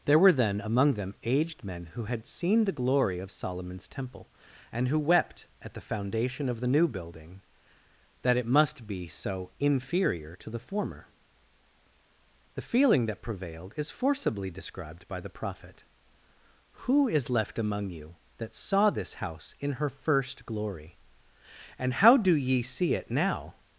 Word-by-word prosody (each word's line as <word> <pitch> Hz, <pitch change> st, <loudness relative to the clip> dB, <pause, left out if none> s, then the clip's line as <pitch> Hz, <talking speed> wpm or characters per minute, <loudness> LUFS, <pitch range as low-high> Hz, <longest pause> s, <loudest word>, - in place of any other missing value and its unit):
There 150 Hz, +2 st, +7 dB
were 190 Hz, +2 st, +9 dB
then 110 Hz, -, +1 dB
among 125 Hz, +7 st, +4 dB
them 100 Hz, -2 st, -5 dB
aged 150 Hz, +7 st, 0 dB
men 85 Hz, -3 st, -7 dB
who 115 Hz, +1 st, -5 dB
had 115 Hz, 0 st, -4 dB
seen 215 Hz, +6 st, +2 dB
the 195 Hz, -, +1 dB
glory 125 Hz, -, +1 dB
of 95 Hz, +1 st, -8 dB
Solomon's 90 Hz, -1 st, -6 dB
temple, 130 Hz, -2 st, -9 dB, 0.4 s
and 120 Hz, +2 st, 0 dB
who 155 Hz, +4 st, +2 dB
wept 170 Hz, +4 st, +2 dB
at -, -, -11 dB
the -, -, -9 dB
foundation 115 Hz, +7 st, -2 dB
of 120 Hz, -2 st, -3 dB
the 125 Hz, -, -1 dB
new 150 Hz, +7 st, +5 dB
building, 85 Hz, -, -10 dB, 0.8 s
that 125 Hz, -1 st, +3 dB
it 125 Hz, -, 0 dB
must 145 Hz, -1 st, +3 dB
be 90 Hz, -4 st, -6 dB
so 95 Hz, +2 st, -5 dB
inferior 135 Hz, -, 0 dB
to -, -, -11 dB
the 115 Hz, +1 st, -5 dB
former. 200 Hz, -, -5 dB, 1.5 s
The -, -, -5 dB
feeling 235 Hz, -, +4 dB
that 110 Hz, -2 st, -5 dB
prevailed 90 Hz, -4 st, -8 dB
is 150 Hz, 0 st, -2 dB
forcibly 250 Hz, -, -1 dB
described 90 Hz, -2 st, -9 dB
by 95 Hz, -2 st, -5 dB
the -, -, -9 dB
prophet: -, -, -9 dB, 1.0 s
"Who 275 Hz, +1 st, +4 dB
is 145 Hz, -, +1 dB
left 115 Hz, -2 st, 0 dB
among 105 Hz, -2 st, -1 dB
you 80 Hz, -1 st, -12 dB, 0.2 s
that 115 Hz, -1 st, -7 dB
saw 200 Hz, +2 st, +4 dB
this -, -, -4 dB
house 80 Hz, -1 st, -5 dB
in 145 Hz, 0 st, -2 dB
her 145 Hz, +2 st, -1 dB
first 135 Hz, 0 st, -1 dB
glory? 100 Hz, -7 st, -6 dB, 0.8 s
and 130 Hz, 0 st, -1 dB
how 230 Hz, +6 st, +10 dB
do 190 Hz, -10 st, +5 dB
ye 130 Hz, -3 st, +2 dB
see 130 Hz, +8 st, 0 dB
it -, -, -4 dB
now? -, -, -1 dB
120 Hz, 160 wpm, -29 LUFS, 95-150 Hz, 1.5 s, how